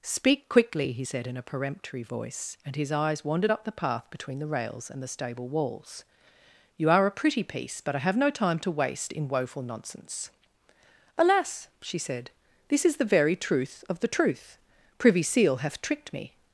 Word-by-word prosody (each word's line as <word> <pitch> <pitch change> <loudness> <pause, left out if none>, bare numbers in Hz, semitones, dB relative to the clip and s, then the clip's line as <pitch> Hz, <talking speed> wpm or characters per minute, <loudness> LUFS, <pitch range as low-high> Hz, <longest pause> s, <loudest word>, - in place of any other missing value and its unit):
'Speak 270 +1 +3
quickly,' 185 - +4
he 130 +2 -6
said 125 -1 -5
in 125 - -7
a 125 - -7
peremptory 140 -1 -6
voice, - - -7
and 140 0 -9
his 150 0 -2
eyes 150 0 0
wandered 175 +9 +2
up 215 0 +1
the 220 - -4
path 120 - -3
between 135 0 -9
the 150 - -5
rails 125 -4 -5
and 135 - -10
the 130 - -8
stable 125 0 -7
walls. 150 -3 -4 0.7
'You 160 0 +3
are 195 +3 +8
a - - +1
pretty 275 +1 +1
piece, - - -8
but 145 - -3
I - - 0
have 190 - +1
no 285 +2 +5
time 180 -11 +1
to 185 - -1
waste 150 -3 -2
in 150 -2 -5
woeful 130 0 -2
nonsense.' 115 -3 -8 0.9
'Alas,' 370 +2 +4
she 175 - -5
said, 125 -4 -6 0.4
'this 290 +3 +3
is 325 -4 +5
the 280 - +2
very 175 -6 +5
truth 130 -7 -2
of 185 -2 -4
the 235 - +2
truth. 340 - 0 0.4
Privy 215 -9 +7
Seal 160 - +4
hath 150 +1 -5
tricked 300 -1 -4
me.' - - -10
155 Hz, 190 wpm, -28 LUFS, 130-215 Hz, 0.9 s, are